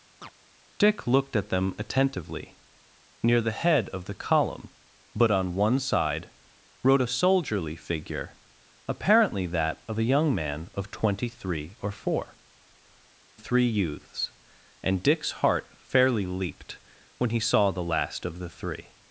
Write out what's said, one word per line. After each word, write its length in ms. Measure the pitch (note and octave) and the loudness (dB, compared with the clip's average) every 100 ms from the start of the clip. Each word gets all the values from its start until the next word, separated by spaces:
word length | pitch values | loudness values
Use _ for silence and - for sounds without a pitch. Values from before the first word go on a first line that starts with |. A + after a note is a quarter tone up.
| _ _ E3 _ _ _ _ _ | _ _ -20 _ _ _ _ _
Dick 280 | G#3 G#3+ - | 2 2 2
looked 300 | C3 C3+ A2 | 2 4 -2
at 120 | F#2+ | 0
them 260 | F#2 F#2+ - | 0 0 -4
attentively. 800 | G#2+ - C3+ G2+ F2 D#2+ - - _ _ _ _ _ _ | -2 2 2 -2 -6 -8 -10 -20 _ _ _ _ _ _
Near 180 | A#2+ A#2+ | 2 2
the 100 | A2 | 2
head 380 | G#2+ F3 D3 G2+ | 0 2 2 0
of 140 | F#2+ | -8
the 100 | F2+ | -8
column 540 | G2 - D#3 G#2+ - - _ _ _ _ | -10 0 2 2 -4 -12 _ _ _ _
but 160 | G#2+ A2+ | 0 2
on 220 | G2 F#2 | 4 0
one 260 | F2+ G#2+ C3 | 2 2 2
side 520 | - F2+ D#2 D2+ - _ _ _ _ _ | 0 0 0 -4 -8 _ _ _ _ _
rode 200 | C3+ C3+ | 2 4
a 60 | B2 | 2
soldierly 680 | - F3+ F#3+ D#3 G#2 D#2 | 0 2 2 0 -2 -2
figure, 640 | D#2+ - E2 - D2 C2+ - _ _ _ _ - | -6 -4 -4 -2 -6 -8 -12 _ _ _ _ -8
apparently 580 | A2+ E3 A3 G#3+ G2+ | -4 2 4 4 0
that 380 | F2+ E2+ D#2+ - - | -2 0 -2 -4 -6
of 100 | G#2+ | -2
a 60 | |
young 280 | A2+ C#3 D#3+ | 2 2 2
man 380 | G2+ D2+ D2 E2 | 0 -2 -6 -6
of 200 | - - | -8 -8
twenty 340 | - G#2+ G2 A#2+ | -2 -2 0 -4
three 480 | - F#2+ D#2+ D#2 G2+ | -6 -4 -4 -6 -8
or 80 | G#2+ | -8
four. 460 | - - D#3 - - _ _ _ _ _ _ _ _ _ | -4 -4 -4 -6 -16 _ _ _ _ _ _ _ _ _
Three 320 | - - B2 B2 | -20 0 2 2
youths, 640 | G#2+ F2 D2 - - - _ _ - _ _ | 2 0 -4 -12 -10 -10 _ _ -20 _ _
and 200 | - F#2+ | -2 2
Dick's 400 | C3 D#3+ - - | 2 0 -4 0
heart 260 | B2+ E2+ - - | 2 2 -2 -20
fairly 480 | _ C3 C3 A#2 | _ 2 2 2
leaped 540 | F#2 F#2 F#2 - - - _ - _ _ | -2 -4 -6 -8 -18 -18 _ -20 _ _
when 100 | B2 | -2
he 100 | A#2 | -2
saw 320 | - A#2 G2+ | 2 2 2
the 120 | F#2 | 0
last 420 | F2 D#2+ D2 - | -2 -2 -2 -6
of 140 | F#2 E2+ | -8 -6
the 100 | F2 | -10
three. 440 | - F2+ D#2+ - _ _ | -8 -8 -8 -12 _ _